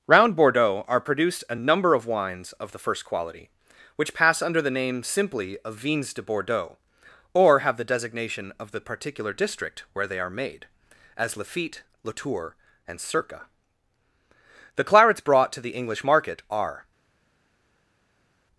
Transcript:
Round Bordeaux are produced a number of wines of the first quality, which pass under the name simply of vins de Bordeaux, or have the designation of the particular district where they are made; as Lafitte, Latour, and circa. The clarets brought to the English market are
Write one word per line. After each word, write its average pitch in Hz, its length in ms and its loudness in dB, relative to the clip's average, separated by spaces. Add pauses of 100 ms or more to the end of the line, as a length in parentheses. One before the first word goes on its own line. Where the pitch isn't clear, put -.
Round 196 280 6
Bordeaux 120 520 4
are 123 120 2
produced 151 480 -2
a 120 80 -4
number 160 400 2
of 117 120 0
wines 95 480 -4
of - 180 -12
the 101 60 -16
first - 260 -6
quality, 82 460 -8 (460)
which - 180 -4
pass 160 280 2
under 165 200 0
the 143 80 -2
name 127 340 -4
simply 117 560 -4
of 110 160 -12
vins 139 380 -4
de 113 80 -10
Bordeaux, 101 560 -4 (560)
or 160 260 8
have 135 160 0
the 117 80 -6
designation 113 720 -6
of 107 140 -12
the 107 80 -8
particular 110 540 -8
district - 580 -6
where 98 160 -4
they 95 100 -6
are 90 120 -4
made; 107 380 -10 (500)
as 113 180 -4
Lafitte, - 480 -8 (180)
Latour, 104 540 -8 (320)
and 87 100 -12
circa. - 500 -8 (1300)
The 139 100 0
clarets 214 340 6
brought 131 320 4
to 127 100 -12
the 120 120 -8
English 117 280 -6
market 139 480 2
are 92 360 -4 (1700)